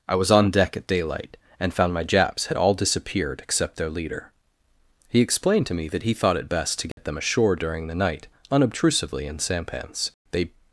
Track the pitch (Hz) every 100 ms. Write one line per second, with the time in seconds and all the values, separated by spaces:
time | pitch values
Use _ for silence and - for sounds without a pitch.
0 | - 95 92 104 104 98 92 - - 92
1 | 80 - - - _ _ 90 - 90 85
2 | 82 98 87 - - - 92 101 101 82
3 | - 101 73 67 - - - - 82 82
4 | 80 - - _ _ _ _ _ _ _
5 | _ 120 117 - 185 208 120 87 80 90
6 | 110 110 98 87 - 85 73 - 82 -
7 | - 73 - - 110 87 82 80 80 85
8 | 95 76 - _ _ 139 131 - 165 156
9 | - 67 71 76 - 87 82 62 - -
10 | - _ _ 87 85 _ _